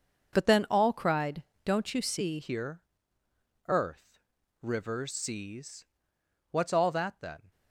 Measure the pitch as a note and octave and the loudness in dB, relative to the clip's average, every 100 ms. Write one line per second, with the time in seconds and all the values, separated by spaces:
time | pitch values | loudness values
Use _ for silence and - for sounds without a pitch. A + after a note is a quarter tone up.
0 | _ _ _ G3 G3+ G#3+ - G3 A3 - | _ _ _ 2 6 6 6 4 4 2
1 | F3 D#3 D3 D3+ - _ - G3+ - C4 | 0 0 -2 -6 -14 _ -2 0 0 -4
2 | - - F#3 D#3 - A#2 B2+ E3 _ _ | -2 -2 -4 -4 -6 -6 -6 -12 _ _
3 | _ _ _ _ _ _ - F3+ F#2+ D#2 | _ _ _ _ _ _ 0 0 0 -6
4 | _ _ _ _ _ _ A#2 A2+ A2 A2+ | _ _ _ _ _ _ -4 -4 -4 -6
5 | C#3 - - G#2+ G2+ A2+ D3 - _ _ | -6 -6 -6 -8 -10 -12 -14 -18 _ _
6 | _ _ _ _ _ D#3 E3+ E3+ F3+ D#3+ | _ _ _ _ _ -2 2 2 2 0
7 | F#3 _ F2+ D2+ - _ _ | -4 _ -12 -12 -20 _ _